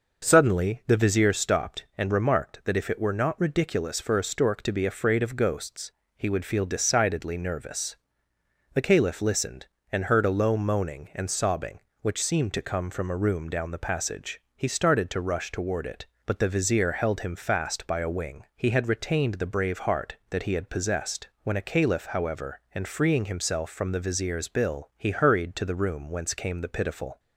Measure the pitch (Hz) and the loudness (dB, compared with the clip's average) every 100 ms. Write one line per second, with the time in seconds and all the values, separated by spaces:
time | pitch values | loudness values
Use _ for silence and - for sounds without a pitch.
0 | _ _ - 165 135 90 92 117 - 113 | _ _ 6 8 8 2 0 -2 2 6
1 | 110 104 104 95 - 90 - - - - | 6 6 4 2 2 0 0 -12 -14 -4
2 | 98 101 117 110 - - - 95 - - | 0 2 4 2 0 -8 -2 -2 -2 -2
3 | 104 101 131 - 170 156 156 95 82 - | -2 0 -2 0 0 0 0 -2 -2 -4
4 | - 107 92 - 120 104 - 98 92 - | 0 0 0 2 2 2 -2 0 0 0
5 | 117 113 117 - 107 71 - - - _ | 2 2 0 2 0 0 -10 -12 -16 _
6 | _ _ 107 98 - 107 92 92 - 123 | _ _ -2 -2 0 -2 0 -2 2 4
7 | 107 85 85 87 90 80 - - - - | 2 0 -4 -4 -4 -4 -6 -8 -8 -10
8 | _ _ _ _ _ _ _ - - 190 | _ _ _ _ _ _ _ -2 4 6
9 | 95 - 104 98 - 64 - _ _ 101 | 6 2 0 0 -2 -8 -20 _ _ -4
10 | 95 117 101 98 110 110 104 104 90 69 | 4 4 6 4 2 2 2 0 0 -6
11 | 76 - 92 - 101 82 57 - _ _ | -10 -8 -4 0 0 0 -4 -10 _ _
12 | 110 - - 165 117 - - 95 90 - | -4 -2 0 0 0 -2 -4 -4 -4 -4
13 | 92 90 104 87 82 82 82 85 - 85 | -4 2 2 2 -2 -4 -4 -6 -4 -4
14 | - - - - _ _ 135 - 170 135 | -4 -6 -10 -14 _ _ -4 2 4 4
15 | 92 95 90 87 - - 92 90 - - | 2 -2 -2 -2 -4 -6 -4 -4 -6 -10
16 | - _ - 98 101 98 95 117 87 - | -16 _ -6 0 0 2 2 2 2 0
17 | 113 101 92 85 - 98 78 - - 85 | 0 0 -4 -6 -2 -2 -2 -8 -4 -4
18 | 82 87 78 67 - _ 123 123 117 110 | -2 -2 -6 -10 -20 _ 2 2 0 -2
19 | - 156 131 95 90 98 95 90 - 80 | 0 0 0 -2 -2 0 0 0 0 -2
20 | - - _ 92 - 87 - - 92 90 | -2 -16 _ -4 -2 -2 -2 -4 -2 -2
21 | - - - _ - 101 - - 143 82 | -4 -10 -12 _ -4 -4 0 0 2 0
22 | - 95 85 78 67 - _ - 92 - | -2 -4 -2 -4 -8 -12 _ -8 -8 0
23 | 156 147 101 90 - 85 80 - 95 92 | 2 2 0 -4 -2 -2 -4 -4 -2 0
24 | 92 87 92 85 76 - 117 71 - _ | -2 -2 -2 -2 -2 0 0 -2 -10 _
25 | 110 95 147 101 85 - 92 90 98 76 | -4 2 4 4 0 -4 -4 0 -2 -2
26 | 73 85 82 - 95 87 85 - 87 - | -6 -6 -6 -6 -6 -4 -6 -4 -4 -4
27 | 67 - _ | -10 -12 _